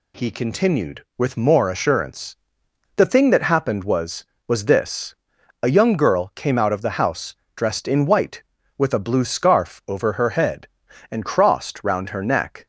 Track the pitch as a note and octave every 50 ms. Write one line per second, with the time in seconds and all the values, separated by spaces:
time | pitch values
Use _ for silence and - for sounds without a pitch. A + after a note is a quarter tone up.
0 | _ _ _ - B2+ A#2 - - A#2+ A2+ A2 - F#3+ F#3+ E3+ A#2+ F2 C#2+ - -
1 | _ _ _ - A#2+ C3 - A2+ A2+ C3+ D#3+ C#3 G#2+ F#2 F#2 - - D3 C#3 G#2+
2 | D2+ C2 - - - - - _ _ _ _ _ _ _ _ _ _ _ _ -
3 | F#3+ F3+ - C4 C#4 C4+ G#3 - - - E3 D#3 - C3 G#2+ G2+ F2+ G2+ G2 E2+
4 | E2+ E2+ - - - _ _ _ _ - A#2+ G#2+ G2+ A#2 C#3+ - - - - -
5 | - - _ _ _ _ _ _ _ _ _ _ - B2+ C#3 F#3+ A3+ A#3+ G#3+ D3
6 | D3 A#2+ F#2+ F2+ F2+ - _ - - D3 C3 A#2+ A2 G#2 G#2 G2+ A2 A2 G2 -
7 | B2 F2+ D#2+ - - - - _ _ _ _ - A#2 A2 G#2 - - G#2+ C3+ C#3+
8 | C#3+ D3 G#3 F#3 F#2+ - - - _ _ _ _ _ _ _ - C#3 C3+ - G#2+
9 | F#2+ A#2 A#2+ C3 B2 - - - - F3+ F3+ G#2 F2 - - - _ - G2 F#2+
10 | - A2 G2+ - A#2+ A#2 - E3 D#3+ A2 D#2 - - _ _ _ _ _ - -
11 | - _ B2 A2+ G2+ - - - G3 G3+ - C2 - - - - - G2+ F#2+ F#2
12 | F#2+ G2+ G#2 G2 G2 A2+ C3+ A2 B1+ - _ - -